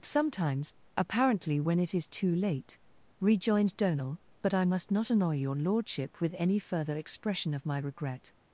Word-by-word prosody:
"Sometimes, 170 - +1 0.2
apparently, 195 - +2
when 170 +4 +2
it 180 0 0
is 170 -4 0
too 180 -3 +1
late!" 175 -7 -2 0.4
rejoined 205 0 +3
Donal. 155 -6 0 0.2
"But 195 -1 +1
I 185 -1 +3
must 180 +1 +1
not 220 +4 +1
annoy 185 -9 +3
your 135 0 -2
lordship 165 -4 -1
with 165 0 -1
any 185 +4 +2
further 155 -6 -3
expression 170 +2 -1
of 140 0 -6
my 145 -2 -1
regret!" 140 -2 -7
175 Hz, 160 wpm, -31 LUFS, 150-200 Hz, 0.4 s, rejoined